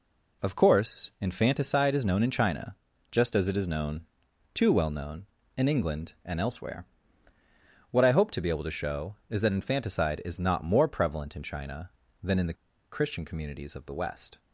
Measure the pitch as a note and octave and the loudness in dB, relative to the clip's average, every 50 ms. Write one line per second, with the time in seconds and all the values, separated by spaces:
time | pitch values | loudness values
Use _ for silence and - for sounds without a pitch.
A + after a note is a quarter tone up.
0 | _ _ _ _ _ _ _ _ - F#2+ - - F#3+ G3+ C3+ G2 A2+ - - - | _ _ _ _ _ _ _ _ -4 -4 4 6 8 8 8 6 4 0 -6 -8
1 | - - _ _ G2+ F#2 F2+ - A2 B2 B2+ - C#3 - - C#3 C#3+ C#3 C3+ C#3+ | -10 -12 _ _ -4 -4 0 2 2 2 2 2 0 0 2 2 2 2 0 0
2 | B2 G2 F2+ G2+ A2+ B2+ - - A#2 G2 E2 - - G#2+ - _ _ _ _ _ | 2 2 2 2 2 0 2 0 0 0 0 -4 -8 -12 -14 _ _ _ _ _
3 | _ _ - A#2 A#2+ - - G#2 F#2 F#2+ F#2+ G2+ G2 F2 D#2+ D#2 D2+ D2 D2+ D#2+ | _ _ 2 2 2 4 2 2 2 2 0 0 -2 0 -2 -2 -2 -2 -4 -6
4 | E2 _ _ _ _ _ _ _ _ _ _ - A3+ A3+ D3 F#2+ D#2+ D2+ D2 D2 | -10 _ _ _ _ _ _ _ _ _ _ 0 2 4 4 2 2 0 -2 -6
5 | C#2+ D2 D2+ E2+ G2 _ _ _ _ _ _ - C3 C#3 D3+ C3+ G#2 - - D2+ | -8 -8 -10 -12 -14 _ _ _ _ _ _ -2 0 0 0 0 0 0 -2 -4
6 | E2+ - - _ _ - F2 E2 F#2+ B2 - - - - - - - _ _ _ | -6 -10 -12 _ _ -6 -4 -2 -2 -2 -4 -6 -8 -10 -10 -10 -14 _ _ _
7 | _ _ _ _ _ _ _ _ _ _ _ _ _ _ _ _ _ _ - B2+ | _ _ _ _ _ _ _ _ _ _ _ _ _ _ _ _ _ _ 2 4
8 | B2+ B2+ B2+ E3 G#3+ G#3 - - E2+ F2 D#2+ D2 D2 D#2+ D#2 - - D2 D2 C#2+ | 6 6 6 4 4 2 0 -2 0 0 0 0 -2 -6 -4 -4 -4 -2 -2 -2
9 | D#2 G2 G#2 _ _ _ A2+ G2+ G#2 G#2+ G2 F#2+ - - C3 C#3 A#2+ G2+ - - | -4 -6 -10 _ _ _ -2 0 2 2 2 0 0 0 -2 -2 -2 -2 0 0
10 | E2 D2+ D2+ - - F2 E2 - F2 F#2 F2 - - E2 F#2+ B2+ D#3 D#3+ - - | 2 0 0 -2 -4 -8 -6 -2 0 0 0 0 0 2 4 4 4 2 2 0
11 | F#2 D#2 D2 D#2 D2 D2 - E2 C#2+ - - D2 C#2 C#2+ C#2 D2+ E2+ - _ _ | 0 0 0 -4 -8 -6 -8 -10 -10 -8 -8 -8 -8 -8 -8 -10 -12 -14 _ _
12 | _ _ _ _ - F2+ F#2+ F#2 F2+ E2 E2+ _ _ _ _ _ _ _ - - | _ _ _ _ -2 0 2 2 2 0 -4 _ _ _ _ _ _ _ -4 -4
13 | D3+ C#3+ - - D#2+ - F2 D#2+ D#2 D2 C#2+ D2 C#2+ C#2+ - C#2 C2+ C#2+ C#2 D#2 | -4 -2 -2 -8 -8 -6 -6 -6 -6 -6 -8 -8 -10 -10 -10 -12 -12 -10 -6 -4
14 | F2 - - - - - - _ _ _ | -4 -6 -6 -10 -12 -14 -14 _ _ _